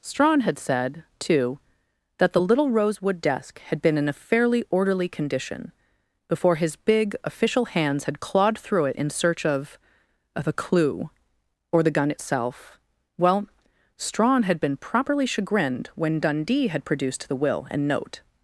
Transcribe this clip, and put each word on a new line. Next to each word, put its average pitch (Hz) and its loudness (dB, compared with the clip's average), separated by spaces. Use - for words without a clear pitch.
Strawn 294 4
had 190 0
said, 135 -2
too, 131 0
that 180 2
the 180 4
little 247 2
rosewood 202 0
desk - -2
had 156 -4
been 151 4
in 147 0
a 143 -8
fairly 240 2
orderly 185 0
condition, - -6
before 170 2
his 156 -2
big, 220 0
official 226 0
hands 147 0
had 151 -4
clawed 208 2
through 175 0
it 131 -2
in 147 -4
search - -2
of 143 -2
of - -4
a 156 -2
clue 151 0
or 165 4
the 156 4
gun 147 0
itself... - -6
Well, 185 2
Strawn 240 2
had 185 0
been 139 -2
properly 277 -2
chagrined 185 -2
when 160 0
Dundee 160 0
had 160 -4
produced 135 -4
the 139 -4
will 131 -2
and 143 -2
note... - -6